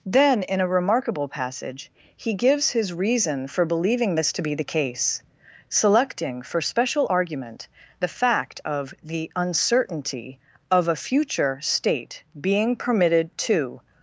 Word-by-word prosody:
Then 265 +2 +5
in 190 0 -2
a 185 - +2
remarkable 185 - +1
passage 130 0 -7 0.3
he 225 - -3
gives 270 +8 +3
his 225 -6 -1
reason 175 - 0
for 175 +5 0
believing 185 +5 +1
this 160 -1 +2
to - - -4
be 150 -2 -2
the 155 - -2
case, 135 -5 -1 0.5
selecting 210 - +2
for 170 +6 -3
special 245 - +1
argument 155 -11 -3 0.3
the 180 - 0
fact 245 +7 0
of 140 -2 -4
the 160 0 -6
uncertainty 160 - 0 0.3
of 180 -2 +4
a 165 - +2
future 255 - 0
state 140 -4 -1 0.2
being 210 +8 +1
permitted 170 -7 +2
to 155 - 0
180 Hz, 135 wpm, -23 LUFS, 145-225 Hz, 0.5 s, Then